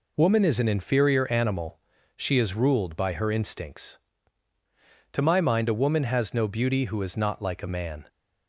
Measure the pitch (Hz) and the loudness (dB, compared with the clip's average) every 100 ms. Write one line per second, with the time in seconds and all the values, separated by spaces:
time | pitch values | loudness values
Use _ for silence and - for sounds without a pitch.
0 | _ - 170 214 190 113 117 104 - 135 | _ 2 4 4 4 2 2 0 0 2
1 | 143 135 127 120 113 92 82 - _ _ | 4 2 0 0 0 -2 -6 -12 _ _
2 | _ _ - 135 107 98 135 127 90 82 | _ _ 0 2 2 0 2 2 -2 -2
3 | 95 85 107 110 104 - 76 - - - | -4 -2 -2 0 -2 -4 -10 -8 -8 -8
4 | _ _ _ _ _ _ _ _ _ _ | _ _ _ _ _ _ _ _ _ _
5 | _ - 147 180 156 113 113 110 139 160 | _ 0 2 2 2 2 0 0 0 0
6 | 127 127 110 120 110 107 127 131 117 107 | 0 -2 0 -2 -2 0 0 0 -2 -4
7 | 95 110 107 - 98 90 95 90 85 78 | -2 -2 -2 -2 -6 -6 -6 -6 -6 -8
8 | - _ _ _ | -14 _ _ _